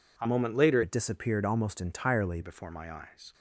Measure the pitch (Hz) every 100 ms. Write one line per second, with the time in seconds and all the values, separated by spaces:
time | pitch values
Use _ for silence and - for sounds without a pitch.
0 | _ _ 117 123 120 113 156 127 110 120
1 | - 101 120 107 101 113 107 - 90 -
2 | 131 120 95 85 85 - 85 82 82 78
3 | - - - _